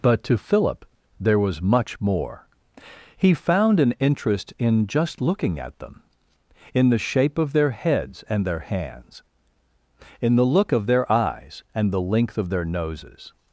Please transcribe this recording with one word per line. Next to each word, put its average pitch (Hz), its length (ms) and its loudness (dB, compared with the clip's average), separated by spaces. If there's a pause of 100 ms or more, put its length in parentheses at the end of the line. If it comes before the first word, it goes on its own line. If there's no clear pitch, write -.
But - 220 2
to 123 140 0
Philip 151 480 -2 (340)
there 107 180 2
was 95 220 -2
much 113 400 0
more. 85 480 -4 (720)
He 185 160 4
found 196 460 2
an 123 200 4
interest 131 580 -2
in 113 280 2
just 156 340 -4
looking 127 400 -2
at 62 180 -12
them, - 260 -18 (720)
in 127 140 4
the 120 100 4
shape 135 400 0
of 151 140 -2
their 147 200 2
heads 104 580 -4
and 104 160 0
their 85 140 -2
hands, 76 600 -8 (1000)
in 120 140 2
the 123 100 4
look 170 260 2
of 107 160 0
their 123 240 0
eyes 90 540 -2 (100)
and 104 160 0
the 95 100 -2
length 107 380 -2
of 92 100 -4
their 90 160 -2
noses. 82 680 -8 (200)